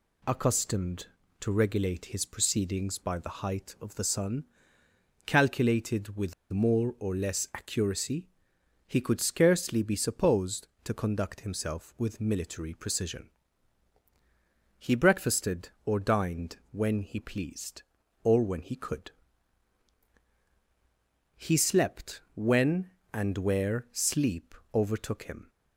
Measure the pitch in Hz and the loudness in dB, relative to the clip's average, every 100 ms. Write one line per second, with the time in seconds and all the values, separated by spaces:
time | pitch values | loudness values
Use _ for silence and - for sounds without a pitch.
0 | _ _ - 127 127 - - 104 90 90 | _ _ -4 0 0 0 -2 -2 -2 -6
1 | - _ _ _ - 101 107 104 98 90 | -12 _ _ _ -2 2 2 2 0 -2
2 | - 98 - - - 107 92 95 95 - | -6 -8 -8 -2 0 0 0 -2 -2 -4
3 | 95 87 - - 101 98 - - 104 - | -4 -4 -6 -6 -4 -4 -8 -16 -12 -6
4 | 101 - 98 127 - _ _ _ _ _ | -4 -2 -2 -4 -8 _ _ _ _ _
5 | _ _ - 147 139 - 120 117 - 110 | _ _ 2 4 4 4 2 2 0 -4
6 | 104 101 95 - _ 95 113 113 120 - | -4 -6 -6 -6 _ 2 4 4 0 -4
7 | 101 95 98 92 - - - - 101 95 | -4 -2 -2 -2 -6 -8 -4 0 2 0
8 | - 160 - _ _ _ _ _ _ 131 | -4 -6 -6 _ _ _ _ _ _ -2
9 | - 117 - - 165 180 - 113 107 104 | 2 0 0 6 6 6 2 -2 0 0
10 | - - 180 110 92 - - _ - 110 | -2 2 4 4 2 -6 -12 _ -8 -4
11 | 110 104 95 - 104 92 82 82 - - | -2 0 -4 -6 -8 -6 -4 -6 -10 -6
12 | 113 - 107 101 85 - 80 82 - - | -6 -2 -2 -2 -4 -6 -8 -8 -6 -4
13 | 92 - - _ _ _ _ _ _ _ | -4 -8 -14 _ _ _ _ _ _ _
14 | _ _ _ _ _ _ _ _ - 120 | _ _ _ _ _ _ _ _ 0 4
15 | 175 - - - - 90 - _ - 104 | 6 4 0 0 -2 -6 -8 _ -2 0
16 | 98 107 90 85 85 - _ 98 107 107 | 2 2 2 -2 -8 -10 _ -2 0 0
17 | 98 107 - - 78 - - - _ _ | -2 -8 -6 -8 -8 -8 -14 -16 _ _
18 | _ _ 113 117 107 87 - 127 - - | _ _ 4 4 4 -4 -6 -10 -6 -8
19 | - _ _ _ _ _ _ _ _ _ | -10 _ _ _ _ _ _ _ _ _
20 | _ _ _ _ _ _ _ _ _ _ | _ _ _ _ _ _ _ _ _ _
21 | _ _ _ _ - 160 - 185 123 - | _ _ _ _ 0 2 4 2 2 -4
22 | - - _ - 107 123 135 175 185 _ | -16 -18 _ -4 4 4 4 2 -4 _
23 | _ 107 101 95 95 98 98 113 - - | _ -2 0 0 2 2 2 -2 -6 -4
24 | - 151 139 85 _ - _ 110 104 107 | 0 2 0 -2 _ -20 _ 0 0 -2
25 | - 107 - - - _ _ | -4 -8 -8 -14 -18 _ _